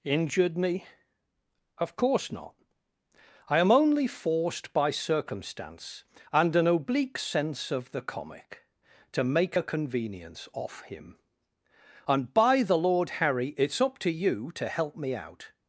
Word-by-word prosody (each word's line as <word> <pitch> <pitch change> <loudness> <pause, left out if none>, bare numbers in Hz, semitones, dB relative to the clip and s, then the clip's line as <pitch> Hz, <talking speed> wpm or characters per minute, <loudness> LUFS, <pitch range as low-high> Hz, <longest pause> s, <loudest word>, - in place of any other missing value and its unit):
"Injured 165 +4 +1
me? 180 +1 -1 0.9
Of - - -4
course 255 +1 +1
not! - - -12 0.9
I 145 +3 +4
am 180 +5 +6
only 290 +1 +6
forced 165 -5 -3
by 150 -2 +3
circumstance 100 - -5 0.3
and 160 +2 +4
an 170 -1 +5
oblique 250 - +1
sense 150 0 -3
of 130 -3 -4
the - - -5
comic - - -12 0.5
to 130 - +1
make 165 +7 +1
a 180 - +3
convenience 115 - -6
off - - -9
him. - - -16 0.9
And 135 -2 +1
by 255 +4 +6
the 190 -6 +3
Lord 180 +1 +2
Harry, 140 -2 +1
it's 140 - 0
up 265 0 +1
to 175 - 0
you 170 +1 -2
to - - -5
help 160 -3 -3
me 135 -4 -4
out!" 110 - -13
165 Hz, 140 wpm, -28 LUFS, 140-185 Hz, 0.9 s, am